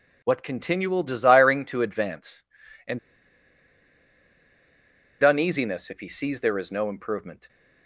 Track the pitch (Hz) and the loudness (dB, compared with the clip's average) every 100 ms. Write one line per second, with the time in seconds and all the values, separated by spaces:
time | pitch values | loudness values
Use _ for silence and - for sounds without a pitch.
0 | _ _ - 127 - 127 - 180 190 185 | _ _ -4 -4 -4 -8 -4 -2 -2 -2
1 | 143 123 127 131 131 139 131 127 117 104 | -4 2 8 8 8 4 -4 -4 -2 -2
2 | 101 78 - - _ _ - - - - | -6 -6 -12 -14 _ _ -20 -20 -12 -12
3 | _ _ _ _ _ _ _ _ _ _ | _ _ _ _ _ _ _ _ _ _
4 | _ _ _ _ _ _ _ _ _ _ | _ _ _ _ _ _ _ _ _ _
5 | _ _ 143 143 175 151 117 90 - - | _ _ 4 4 0 -2 -4 -4 -8 -14
6 | 90 - 139 135 117 101 87 98 107 98 | -12 -8 -8 -2 -2 -2 -6 -6 -6 -8
7 | - 104 92 76 - _ _ _ | -8 -8 -10 -20 -20 _ _ _